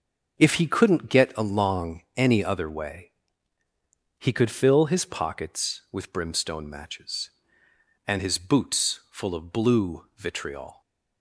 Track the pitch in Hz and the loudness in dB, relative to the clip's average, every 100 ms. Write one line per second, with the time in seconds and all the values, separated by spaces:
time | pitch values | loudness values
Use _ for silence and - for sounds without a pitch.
0 | _ _ _ _ 151 - 165 - 226 165 | _ _ _ _ 4 4 0 4 4 4
1 | 120 131 131 - 107 101 101 92 85 80 | 4 4 4 0 -2 2 2 0 -4 -10
2 | _ - 127 113 90 92 80 78 76 80 | _ 0 4 4 2 -2 -4 -6 -10 -12
3 | - _ _ _ _ _ _ _ _ _ | -20 _ _ _ _ _ _ _ _ _
4 | _ _ - - 120 - 135 139 156 180 | _ _ -4 0 0 4 4 6 4 0
5 | - - 80 - 80 - - - _ 95 | -4 -6 -6 -6 -10 -6 -8 -8 _ -10
6 | - 95 85 82 - 80 73 71 80 - | -6 -6 -4 -4 -4 -8 -10 -14 -14 -18
7 | - - - _ _ _ _ _ _ _ | -12 -10 -10 _ _ _ _ _ _ _
8 | - 98 95 - 92 143 - - - - | -6 -4 -2 -6 0 0 0 -4 -4 -6
9 | _ - 104 85 87 113 113 120 92 80 | _ -8 -6 -6 -6 -2 2 2 0 -8
10 | _ _ 85 - 78 69 65 - _ _ | _ _ -8 -8 -10 -12 -14 -18 _ _
11 | _ _ | _ _